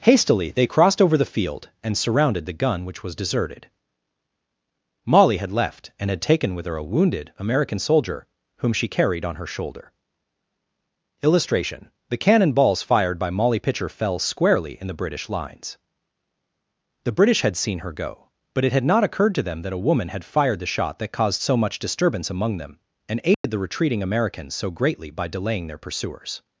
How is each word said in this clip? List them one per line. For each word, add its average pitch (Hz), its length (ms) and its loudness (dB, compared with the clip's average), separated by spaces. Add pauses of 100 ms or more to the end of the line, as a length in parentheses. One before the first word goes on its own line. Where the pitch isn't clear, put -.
Hastily 113 480 4
they 123 160 2
crossed 180 360 4
over 165 140 6
the 139 160 0
field 82 380 -4 (140)
and 110 140 -2
surrounded 117 500 0
the 80 120 -10
gun 95 260 -2
which 90 180 -12
was 87 120 -8
deserted. 92 520 -4 (1400)
Molly 139 320 6
had 92 140 -4
left 104 480 -4
and 101 100 -2
had 95 120 -2
taken 151 340 2
with 85 100 -6
her 85 100 -4
a 78 80 -6
wounded 95 540 0
American 113 400 -2
soldier 104 480 0 (320)
whom 117 160 0
she 110 140 -2
carried 95 360 0
on 85 120 -6
her 87 100 -8
shoulder. - 460 -10 (1300)
Illustration: 147 680 0 (180)
THE 120 80 -4
CANNON 196 360 4
BALLS 113 280 4
FIRED 90 380 2
BY 90 100 -2
MOLLY 110 300 0
PITCHER 101 300 -4
FELL 98 280 -4
SQUARELY 101 640 0
IN 95 60 -8
THE 90 80 -6
BRITISH 78 340 -6
LINES - 480 -8 (1300)
The 123 80 0
British 214 300 4
had 101 140 2
seen 95 240 -4
her 87 140 -10
go, 78 360 -8 (260)
but 127 100 2
it 127 80 2
had 131 100 2
not 196 200 4
occurred 202 320 0
to 120 80 0
them 82 180 -4
that 92 120 -4
a 92 40 -4
woman 107 300 0
had - 180 -8
fired 139 320 0
the 90 80 -6
shot 85 320 -4
that 107 140 -6
caused 107 300 0
so 135 140 2
much 113 220 0
disturbance 110 540 -2
among 101 260 -2
them 73 220 -12 (280)
and 113 160 -4
aided - 280 2
the 104 80 -2
retreating 113 420 -2
Americans 98 540 -2
so 98 160 -4
greatly 85 400 -2
by 87 160 -6
delaying 92 400 -4
their 78 100 -10
pursuers. - 640 -10 (200)